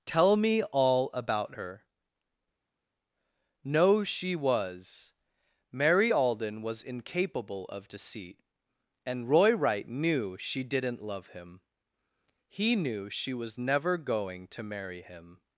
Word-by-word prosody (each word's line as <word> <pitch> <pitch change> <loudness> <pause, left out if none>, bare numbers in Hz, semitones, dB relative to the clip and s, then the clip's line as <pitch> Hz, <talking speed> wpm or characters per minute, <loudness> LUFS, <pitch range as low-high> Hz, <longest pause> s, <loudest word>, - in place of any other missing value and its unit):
"Tell 185 +5 +5
me 220 +1 +3
all 130 -3 +3
about 110 -4 -3
her." - - -11 1.8
"No, 180 +9 +5
she 185 -2 0
was. 95 - -3 0.6
Mary 175 - +4
Alden 110 -4 0
was 115 0 -4
incapable 125 - -5
of 100 0 -12
deceit, 100 -2 -4 0.6
and 125 -1 -5
Roy 185 - +7
Wright 105 - 0
knew 130 - -1
she 130 +5 -1
didn't 125 -3 -3
love 100 -3 -9
him. 90 +1 -17 0.9
He 225 +4 +1
knew 110 - -4
she 130 - -2
was 115 -2 -5
never 145 +8 +1
going 95 - -5
to 120 - -8
marry 95 -4 -9
him. 85 0 -19
125 Hz, 120 wpm, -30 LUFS, 100-160 Hz, 1.8 s, Roy